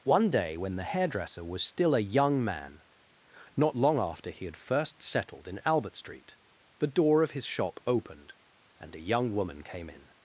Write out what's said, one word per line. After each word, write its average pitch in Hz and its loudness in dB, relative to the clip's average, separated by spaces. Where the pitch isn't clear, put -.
One 185 4
day 85 0
when 92 -2
the 92 -4
hairdresser 107 -4
was 87 -4
still 170 2
a 107 2
young 135 2
man, 76 -6
not 151 2
long 139 4
after 87 -4
he 92 -10
had 80 -10
first - -4
settled - -4
in 92 -10
Albert 151 0
Street, - -16
the 151 0
door 151 4
of 143 -2
his 135 -6
shop - -4
opened, 87 -2
and 78 -16
a 80 -10
young 117 0
woman 85 -4
came 85 -12
in. 71 -20